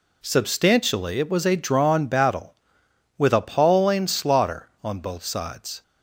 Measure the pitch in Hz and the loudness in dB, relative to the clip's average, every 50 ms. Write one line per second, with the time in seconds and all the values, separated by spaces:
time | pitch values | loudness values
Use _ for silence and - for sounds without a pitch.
0 | _ _ _ _ - - - 135 110 - - - - 185 226 247 - - - 98 | _ _ _ _ -10 0 0 0 0 0 -4 0 2 4 4 4 2 -2 -4 -4
1 | 92 87 90 120 156 156 190 180 165 185 185 175 - - 135 131 143 151 156 156 | -4 -4 -4 -4 -4 -2 -4 -2 0 0 -2 -2 -2 0 0 2 2 2 2 0
2 | 151 117 131 131 135 131 107 85 - - _ _ _ _ _ _ _ _ _ _ | 0 -2 0 2 2 2 0 -2 -10 -14 _ _ _ _ _ _ _ _ _ _
3 | _ _ _ - 143 127 117 110 107 - - 143 147 165 180 190 190 196 196 196 | _ _ _ 0 2 4 4 2 0 0 0 2 4 4 4 4 4 2 0 0
4 | 190 180 - - - 143 139 131 110 85 82 76 - _ _ _ - 110 101 95 | -2 -4 -4 -4 0 2 2 2 2 0 -4 -10 -14 _ _ _ -8 -8 -8 -6
5 | 80 95 90 87 - - - 101 85 82 73 - _ - - - _ _ _ _ | -8 -8 -10 -8 -10 -8 -8 -8 -8 -8 -12 -14 _ -14 -14 -14 _ _ _ _